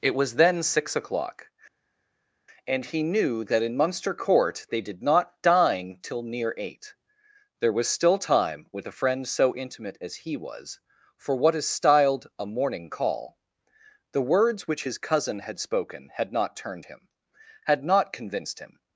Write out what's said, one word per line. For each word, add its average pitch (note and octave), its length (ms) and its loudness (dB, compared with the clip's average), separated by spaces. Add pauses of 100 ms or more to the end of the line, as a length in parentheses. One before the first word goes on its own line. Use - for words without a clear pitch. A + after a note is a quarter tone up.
It A2 140 0
was C3 200 0
then E3+ 280 6
six - 320 0
o'clock, - 560 -4 (1160)
and C3 180 -2
he D#3+ 200 -2
knew D#3 400 0
that A2+ 180 2
in A#2 160 -2
Munster F3+ 380 0
Court A2 560 2
they A2+ 100 -2
did G2 220 -12
not D#3 400 2
dine A2 580 2
till A#2+ 220 -6
near A#2 340 -4
eight. - 380 -10 (640)
There A#2 120 4
was A#2 160 0
still F3 300 4
time F2+ 540 0
with G2 160 -8
a F#2+ 100 -14
friend C3 300 -2
so B2+ 280 2
intimate A#2+ 440 -10
as - 240 -12
he D#3 140 -6
was C2+ 420 -12 (380)
for C#3 180 -2
what D3+ 180 4
is D3+ 140 -4
styled C#3+ 600 4 (100)
a G#2 80 -6
morning G#2+ 420 -4
call. C2 480 -4 (760)
The C#3 100 0
words G3 440 2
which - 200 -4
his B2 160 -6
cousin B2+ 400 -2
had G2+ 180 -10
spoken E2+ 560 -6
had G#2+ 180 -4
not A2 240 -2
turned F2+ 300 -10
him, - 240 -18 (560)
had C3+ 180 2
not F3+ 300 2
convinced F#2+ 460 -8
him. - 220 -18 (160)